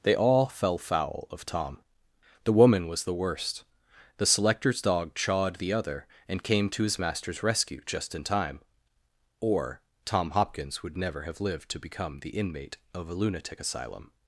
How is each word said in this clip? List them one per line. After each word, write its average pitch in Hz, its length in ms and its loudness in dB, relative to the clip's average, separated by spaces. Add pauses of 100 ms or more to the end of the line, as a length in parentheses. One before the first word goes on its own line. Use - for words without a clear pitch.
They 104 120 6
all 131 320 6
fell 92 300 0
foul 78 540 -2
of - 140 -14
Tom. 76 340 -4 (640)
The 110 100 2
woman 104 340 8
was 85 160 -6
the 92 100 -4
worst. 87 500 -4 (540)
The 101 80 0
selector's 110 560 2
dog 85 360 0
chawed 95 420 0
the 92 160 -2
other 73 340 -4 (200)
and 92 160 -4
came 101 280 2
to - 120 -2
his 104 160 -2
master's 87 440 -4
rescue - 420 0
just - 300 -6
in 78 80 -8
time 85 380 -2 (760)
or 80 420 0 (240)
Tom 87 260 0
Hopkins 76 520 -2
would 82 140 -8
never 87 260 -4
have 82 180 -8
lived 92 300 -4
to - 80 -8
become 80 400 -8
the - 120 -8
inmate 80 460 -6 (180)
of 87 140 -8
a 87 60 -6
lunatic 95 460 -4
asylum. 50 540 -8 (160)